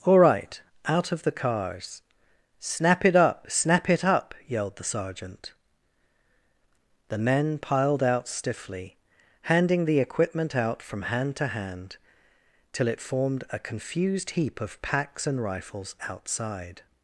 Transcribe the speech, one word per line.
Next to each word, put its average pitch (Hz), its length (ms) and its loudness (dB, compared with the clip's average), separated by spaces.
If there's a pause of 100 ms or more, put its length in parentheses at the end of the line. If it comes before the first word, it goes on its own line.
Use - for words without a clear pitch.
"All 185 140 8
right, 151 420 6 (260)
out 170 260 0
of 160 120 -6
the 151 80 2
cars! 95 680 -6 (580)
Snap 175 460 2
it 180 100 0
up; 170 360 4
snap - 380 2
it 170 140 4
up!" 180 300 2 (140)
yelled 104 300 -4
the - 60 -14
sergeant. 95 720 -8 (1600)
The 107 100 -6
men 143 400 0
piled 139 440 0
out 123 260 0
stiffly, - 680 -8 (440)
handing 175 440 2
the 156 140 4
equipment 160 560 0
out 113 260 0
from 101 220 -8
hand 127 340 -2
to 143 100 -2
hand 95 500 -8 (760)
till 120 160 0
it 113 140 -4
formed 135 480 -2
a 104 100 -8
confused 180 720 -4
heap 147 300 -2
of - 200 -8
packs - 460 -4
and 135 140 -2
rifles 95 600 -8
outside. 92 840 -8 (200)